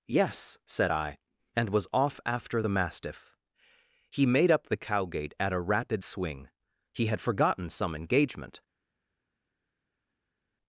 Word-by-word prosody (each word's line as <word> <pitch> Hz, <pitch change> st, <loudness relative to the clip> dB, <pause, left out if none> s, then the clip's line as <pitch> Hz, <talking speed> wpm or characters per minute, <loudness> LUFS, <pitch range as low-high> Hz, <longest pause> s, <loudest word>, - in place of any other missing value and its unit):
"Yes," -, -, +2 dB
said -, -, +2 dB
I, 75 Hz, -2 st, -2 dB, 0.4 s
and 115 Hz, -3 st, +1 dB
was 105 Hz, -1 st, +1 dB
off 135 Hz, +2 st, +1 dB
after 120 Hz, -1 st, -2 dB
the 110 Hz, -, 0 dB
mastiff. 95 Hz, -4 st, -3 dB, 0.8 s
He 140 Hz, -, +2 dB
made 155 Hz, +8 st, +6 dB
up 155 Hz, -, +2 dB
the -, -, 0 dB
Cowgate 95 Hz, -8 st, -3 dB
at 95 Hz, -1 st, 0 dB
a 90 Hz, -, 0 dB
rapid 105 Hz, +2 st, -1 dB
swing; 80 Hz, -9 st, -3 dB, 0.4 s
he 115 Hz, -, -1 dB
had 110 Hz, -1 st, -1 dB
forgotten 95 Hz, -6 st, +1 dB
some 95 Hz, -4 st, 0 dB
engagement. 85 Hz, -, 0 dB
105 Hz, 130 wpm, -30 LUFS, 85-120 Hz, 0.8 s, made